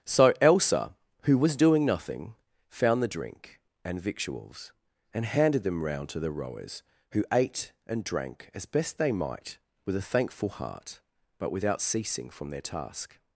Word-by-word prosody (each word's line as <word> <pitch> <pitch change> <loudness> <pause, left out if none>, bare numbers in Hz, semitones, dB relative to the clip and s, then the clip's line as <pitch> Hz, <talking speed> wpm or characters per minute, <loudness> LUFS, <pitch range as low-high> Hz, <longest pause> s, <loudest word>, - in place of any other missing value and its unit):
So - - +8
Elsa, - - +6 0.3
who 140 -2 +6
was 155 +3 +3
doing 155 +1 +6
nothing, 115 -4 -3 0.3
found 120 0 +2
the - - +2
drink 100 - -11 0.2
and 90 0 -5
victuals, 100 +2 -7 0.4
and 115 +1 -3
handed 145 +3 +3
them 85 -4 -2
round 75 -2 -5
to - - -6
the 80 0 -3
rowers, 65 -4 -9 0.3
who 105 - 0
ate 125 +1 +1
and 115 0 -4
drank 65 -8 -6
as 95 -2 -9
best 150 - -2
they 155 -3 +2
might 85 - -6 0.3
with 95 - -2
a 95 - -2
thankful 110 0 -1
heart, - - -11 0.4
but - - -5
without 100 +2 -1
ceasing 110 - -1
from 70 +2 -11
their 70 -1 -8
task. - - -8
105 Hz, 160 wpm, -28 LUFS, 80-125 Hz, 0.4 s, So